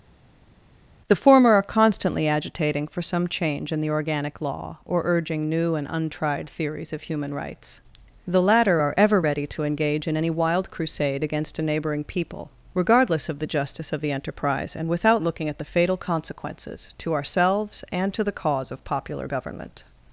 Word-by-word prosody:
The - - +5
former 265 -4 +8
are 200 -2 +7
constantly 200 -6 +2
agitating 150 0 -1
for 175 +2 -6
some 175 +1 0
change 160 -3 -2
in 155 -1 -1
the 155 - -1
organic 150 -1 -2
law, 80 - -6
or 175 -1 0
urging 160 -3 0
new 165 +1 +1
and 150 -2 -3
untried 155 -2 -3
theories 155 +1 -4
of 155 - -8
human 145 -3 -5
rights. - - -8 0.4
The 185 +1 +3
latter 200 -3 +5
are 145 -1 +1
ever 210 -1 +6
ready 145 -4 0
to 150 +1 -5
engage 150 0 -1
in 155 -1 -1
any 160 +1 0
wild 165 +3 0
crusade 150 -3 -2
against 150 0 -3
a - - -2
neighboring 150 -1 -1
people, 170 -2 -6 0.2
regardless 180 - +4
of 150 - -5
the 155 - -4
justice 150 +1 -3
of 150 - -4
the 150 -1 -1
enterprise 140 0 -3
and 160 +1 -4
without 220 +7 +4
looking 165 -2 -2
at 150 - -6
the 150 - -7
fatal 175 +4 +2
consequences 165 -3 -5
to 165 - -2
ourselves 185 +8 +2
and 190 +2 -1
to 215 - 0
the 205 -2 -3
cause 140 -6 -2
of - - -11
popular - - -5
government. - - -8
160 Hz, 175 wpm, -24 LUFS, 150-175 Hz, 0.4 s, former